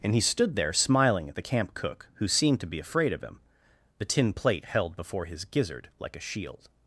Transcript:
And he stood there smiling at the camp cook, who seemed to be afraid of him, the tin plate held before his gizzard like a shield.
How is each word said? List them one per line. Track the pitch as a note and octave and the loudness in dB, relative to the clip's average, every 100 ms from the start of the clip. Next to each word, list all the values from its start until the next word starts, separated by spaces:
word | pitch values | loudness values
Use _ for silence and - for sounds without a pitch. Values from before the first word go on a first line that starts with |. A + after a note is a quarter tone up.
And | G#2 | 2
he | A2 | 2
stood | - - A#3 | 2 2 2
there | G#2+ D2+ | 2 0
smiling | - - C3 C3+ G2 D2 | 0 4 6 6 4 -2
at | |
the | F#2 | -10
camp | - B2 G2+ | -2 0 0
cook, | - D2+ - - | -4 -6 -8 -20
who | - G#2 | -4 0
seemed | - D3+ C3 | 2 4 2
to | E2+ | -2
be | E2 | -8
afraid | D2 E3 D3+ | -4 -2 0
of | D2+ | -2
him, | A#1 - _ _ _ _ _ _ | -8 -14 _ _ _ _ _ _
the | G#2 | -2
tin | - A#2 | 2 2
plate | - C3 F2 - | 2 0 0 0
held | A2+ E2+ F2+ | 0 0 -6
before | E2+ G2 E2+ | -6 -6 -6
his | E2 | -10
gizzard | F#2+ C#3+ G2 B1+ - _ | -2 0 0 -6 -14 _
like | - - | -12 -10
a | |
shield. | - A2 D2+ - - _ | -10 -8 -8 -12 -20 _